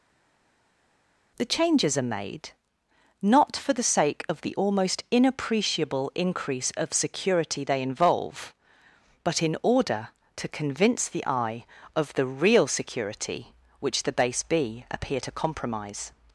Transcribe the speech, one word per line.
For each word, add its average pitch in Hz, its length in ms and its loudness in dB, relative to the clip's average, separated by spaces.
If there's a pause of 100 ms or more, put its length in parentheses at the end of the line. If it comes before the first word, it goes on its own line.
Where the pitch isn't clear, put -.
(1400)
The 240 80 -2
changes 302 540 4
are 127 40 0
made, 104 480 -6 (720)
not 233 360 4
for - 160 -2
the 247 100 0
sake - 460 2
of 160 140 -4
the - 120 -6
almost 196 560 0
inappreciable 202 1000 2
increase 156 580 -2
of - 220 -4
security 160 720 -2
they 135 160 0
involve, 131 720 0 (720)
but - 180 0
in 160 220 0
order 170 460 2 (260)
to - 120 -8
convince 151 600 0
the - 160 -6
eye 117 400 -2 (300)
of 156 180 0
the 139 120 0
real 151 420 4
security - 840 -6 (260)
which - 240 -2
the 139 100 -2
base 123 300 0
b 127 480 -2
appear - 300 -4
to 123 120 -6
compromise. 113 800 -6 (220)